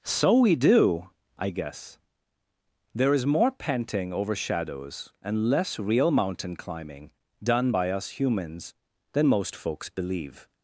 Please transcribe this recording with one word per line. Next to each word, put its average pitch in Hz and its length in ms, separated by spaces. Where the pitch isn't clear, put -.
"So - 300
we 240 220
do! 120 540
I 98 120
guess 85 480
there 135 200
is 131 120
more 165 260
panting 110 600
over 101 240
shadows 76 760
and 107 280
less 156 300
real 117 320
mountain 95 460
climbing 76 560
done 120 300
by 92 220
us 98 200
humans 90 640
than 151 140
most 107 300
folks - 340
believe. 90 580